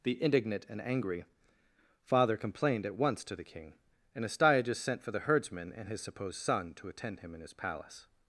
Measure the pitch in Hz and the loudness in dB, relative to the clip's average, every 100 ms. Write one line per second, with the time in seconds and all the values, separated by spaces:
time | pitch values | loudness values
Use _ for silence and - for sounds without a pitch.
0 | 123 123 160 135 110 101 - 107 - 131 | -2 2 4 4 2 -4 -6 -8 -2 -2
1 | 95 87 - _ _ _ _ _ _ _ | 0 -4 -8 _ _ _ _ _ _ _
2 | - 127 120 107 107 - 151 113 101 101 | 4 6 6 4 -2 0 2 2 -2 0
3 | 143 107 - 90 - 82 78 - _ _ | 0 0 -6 -10 -10 -14 -16 -20 _ _
4 | _ 131 110 - 156 139 123 117 - 123 | _ -6 -6 6 8 8 4 -2 -2 -4
5 | - 104 135 151 - 90 87 - 101 110 | -4 -4 2 2 2 -10 -10 -10 -8 -8
6 | - - 98 - - 113 85 82 98 - | -8 -8 -8 -4 0 0 -2 -10 -12 -10
7 | 117 95 87 82 80 - 95 76 - - | -10 -10 -12 -14 -14 -8 -6 -6 -10 -18
8 | - _ | -20 _